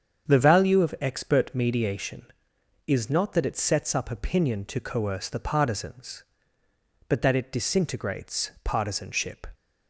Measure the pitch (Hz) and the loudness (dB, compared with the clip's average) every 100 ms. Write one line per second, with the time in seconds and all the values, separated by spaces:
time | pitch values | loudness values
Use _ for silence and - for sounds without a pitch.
0 | _ _ - 139 143 180 190 190 165 - | _ _ 4 6 8 6 6 4 2 -2
1 | 135 - - 139 - 127 120 120 107 98 | -6 -6 2 2 2 -2 0 0 -2 -4
2 | - - - _ _ _ _ _ - 131 | -8 -12 -18 _ _ _ _ _ -2 0
3 | 110 151 202 175 135 - - 151 - 135 | 2 0 2 0 0 -4 0 0 0 -4
4 | - 117 - 180 151 104 98 - - 120 | -4 -6 -2 2 2 0 -4 -8 -4 -4
5 | 104 95 - 117 - 151 139 101 78 - | -2 -4 -6 -8 -2 0 0 -2 -8 -14
6 | - - _ _ _ _ _ _ _ _ | -18 -18 _ _ _ _ _ _ _ _
7 | _ 139 139 127 123 123 - 190 170 117 | _ 0 2 0 -2 -6 0 0 0 -4
8 | 104 95 - - - - - 117 104 98 | -6 -8 -8 -8 -8 -6 -4 -2 -2 -6
9 | 98 - - - - - _ _ | -6 -6 -6 -10 -16 -16 _ _